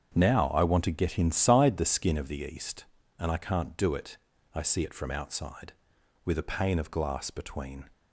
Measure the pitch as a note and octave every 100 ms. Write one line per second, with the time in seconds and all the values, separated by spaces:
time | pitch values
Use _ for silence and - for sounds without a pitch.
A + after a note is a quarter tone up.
0 | _ F2 F#2 B2+ C#2+ D2+ E2+ F2 F2 D#2
1 | F2+ - E2+ - - B2 C#3+ F2 - -
2 | F#2 D#2 C#2 C#2+ C#2+ D2+ - - - _
3 | _ - E2+ E2 - F#2 D#2 - F#2+ C#2
4 | - - _ _ _ D#2+ D#2 - D#2+ -
5 | C2+ C#2+ C#2+ - C2+ - - - _ _
6 | _ _ - D2+ - - F#2+ E2+ D2+ E2
7 | D2 C2+ - - - - C2+ C2+ - _
8 | _